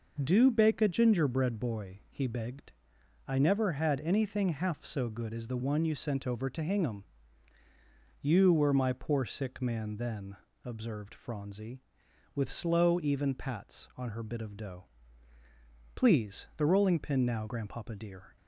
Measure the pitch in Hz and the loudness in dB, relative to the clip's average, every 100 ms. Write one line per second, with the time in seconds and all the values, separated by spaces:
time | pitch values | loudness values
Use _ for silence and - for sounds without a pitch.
0 | _ - 135 202 254 220 214 220 208 202 | _ -6 2 6 6 6 4 4 0 4
1 | 233 190 143 123 127 110 123 113 98 95 | 4 6 4 2 0 0 -4 -4 -8 -12
2 | _ - 131 117 113 135 - _ _ _ | _ -4 -4 -2 -6 -10 -18 _ _ _
3 | _ _ - 135 147 202 208 143 160 139 | _ _ -4 2 4 4 0 0 0 0
4 | 151 208 214 208 190 139 180 165 - 143 | 0 0 0 0 -2 0 -4 -4 -6 -4
5 | 120 110 113 117 113 127 131 151 165 151 | -4 -4 -6 -6 -4 -4 0 0 0 -2
6 | - 135 131 120 131 - 156 202 147 101 | -2 -2 -2 -2 -4 -4 -2 0 0 -4
7 | - _ _ _ _ - - _ - - | -12 _ _ _ _ -20 -20 _ -20 -20
8 | _ _ 139 180 190 160 147 139 131 127 | _ _ 2 6 6 6 4 4 2 -2
9 | - 143 123 - 131 - 123 117 107 104 | -2 0 -2 -4 -6 -4 -4 -2 -4 -4
10 | 120 107 98 98 _ _ 127 113 113 107 | -4 -6 -10 -14 _ _ -10 -8 -8 -8
11 | 104 - - 107 101 101 110 131 _ _ | -10 -14 -10 -8 -8 -10 -12 -12 _ _
12 | _ _ _ - 131 - 170 170 175 175 | _ _ _ -4 -4 -2 0 4 4 2
13 | 151 139 139 131 139 113 - - - - | 0 0 0 -2 -6 -6 -10 -18 -16 -8
14 | 123 107 110 113 110 101 104 90 - _ | -6 -6 -6 -6 -8 -8 -10 -10 -16 _
15 | - - - - - - - - - - | -20 -20 -20 -20 -20 -20 -20 -20 -18 2
16 | 254 147 104 - - - 151 190 202 170 | 4 4 2 -10 -14 -2 2 4 4 2
17 | - 135 123 113 107 120 107 120 110 104 | 2 0 2 0 -4 -6 -6 -8 -8 -8
18 | 104 92 - _ | -10 -12 -18 _